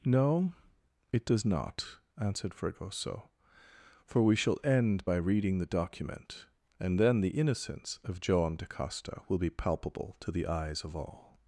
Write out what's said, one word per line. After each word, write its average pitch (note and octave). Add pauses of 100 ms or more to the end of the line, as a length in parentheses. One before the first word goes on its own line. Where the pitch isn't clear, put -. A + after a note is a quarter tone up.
"No, D3 (580)
it A#2
does A2+
not," - (180)
answered G2+
Fragoso; - (760)
"for A#2+
we A2
shall A2
end A#2
by F2+
reading F#2+
the E2+
document, - (320)
and F#2
then A2+
the F#2
innocence -
of F2+
Joam E2+
Dacosta -
will F#2+
be F2
palpable -
to -
the F2
eyes D#2
of D#2
all." - (180)